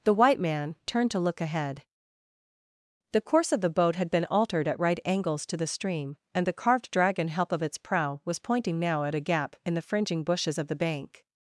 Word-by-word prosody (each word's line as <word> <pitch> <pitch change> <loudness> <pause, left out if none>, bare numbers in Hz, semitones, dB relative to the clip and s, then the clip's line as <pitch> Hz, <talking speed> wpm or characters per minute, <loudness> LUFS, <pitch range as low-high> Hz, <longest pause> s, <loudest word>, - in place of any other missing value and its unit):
The 215 - +6
white 245 +5 +7
man 155 -2 -2
turned 240 0 +1
to 195 - 0
look 175 -1 -1
ahead. 150 -4 -3 1.3
The 220 - +4
course 320 +8 +3
of 295 - +2
the 180 - +2
boat 170 0 +3
had 180 -2 -2
been 170 0 +2
altered 195 -5 +1
at - - -1
right 170 0 +2
angles 175 -5 -1
to 175 - -4
the 165 -1 -2
stream, 155 -6 -4 0.2
and 180 -1 0
the 180 - +2
carved 245 +6 +2
dragon 180 -2 +3
help 175 +2 -2
of 170 -2 -1
its 155 -2 -3
prow 145 -7 -1
was 170 -1 -3
pointing 230 -9 -1
now 165 -3 0
at 145 +1 -2
a 155 - 0
gap 150 -1 -1
in 175 - -1
the 165 - -1
fringing 190 -3 -1
bushes 175 -1 0
of 160 -3 -3
the 155 - -2
bank. 150 -3 -4
170 Hz, 220 wpm, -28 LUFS, 155-190 Hz, 1.3 s, white